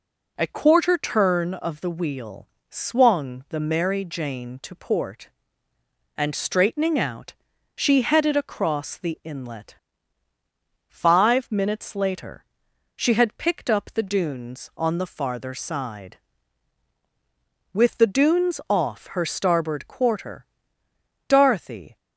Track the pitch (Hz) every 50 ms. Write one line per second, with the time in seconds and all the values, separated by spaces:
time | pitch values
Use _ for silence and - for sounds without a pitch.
0 | _ _ _ _ _ _ _ - 165 - - - - 302 311 339 - - 359 330
1 | - - - 220 196 185 180 175 170 175 185 - - 165 151 - - 180 170 160
2 | 180 151 139 131 117 107 98 95 - _ _ _ _ _ - - - - - 240
3 | 254 240 196 160 139 131 123 127 135 _ - 156 151 156 160 165 175 190 196 196
4 | 196 170 - 175 156 143 131 127 123 120 123 131 - - 180 _ - - 220 175
5 | 135 98 104 _ - _ _ _ _ _ _ _ _ _ _ _ _ _ _ _
6 | _ _ _ - 147 147 143 - - - - 185 185 226 - 294 302 330 320 254
7 | 160 127 117 120 120 - - _ _ _ _ _ _ _ _ - - - 277 269
8 | 226 - 294 320 285 302 269 285 - - - - 208 165 151 147 139 - - -
9 | - 170 156 _ _ 160 151 135 127 120 117 104 101 - - _ _ _ _ _
10 | _ _ _ _ _ _ _ _ _ _ _ _ _ _ _ _ _ _ _ -
11 | - 170 170 180 202 226 240 262 254 _ 214 202 196 202 214 - - - - 202
12 | 196 190 185 - - 98 64 - _ _ _ _ _ _ _ _ _ _ _ -
13 | - 254 226 208 240 220 _ - - 330 349 - - - 220 202 - - _ -
14 | 214 185 202 196 175 151 139 127 120 120 127 - - - _ - 160 160 165 170
15 | 185 - _ - 147 127 123 123 131 131 127 - - - 165 143 131 120 107 104
16 | 98 92 - _ _ _ _ _ _ _ _ _ _ _ _ _ _ _ _ _
17 | _ _ _ _ _ _ _ _ _ _ _ _ _ _ _ 190 233 240 - -
18 | 226 202 190 269 285 302 339 359 359 359 339 - - _ 208 185 147 120 107 -
19 | - - - 185 170 - - - - 185 170 170 156 160 151 147 - - - -
20 | 254 240 220 196 - 120 92 - - _ _ _ _ _ _ _ _ _ _ _
21 | _ _ _ _ _ _ 269 277 277 269 226 175 _ - 120 98 78 - - _
22 | _ _ _